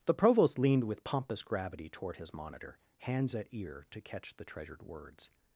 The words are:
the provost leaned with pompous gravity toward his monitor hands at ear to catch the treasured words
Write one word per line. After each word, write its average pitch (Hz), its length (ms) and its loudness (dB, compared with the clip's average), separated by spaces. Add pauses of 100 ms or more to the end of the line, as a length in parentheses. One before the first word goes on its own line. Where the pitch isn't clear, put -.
the 165 100 4
provost 220 420 6
leaned 131 280 6
with 107 180 -4
pompous 131 400 -2
gravity 92 440 -4
toward 90 300 -8
his 82 160 -10
monitor 76 460 -12 (200)
hands 127 360 -2
at 107 160 -4
ear 78 400 -8
to 107 100 -10
catch - 340 -12
the 85 100 -14
treasured 78 360 -12
words 73 480 -14 (260)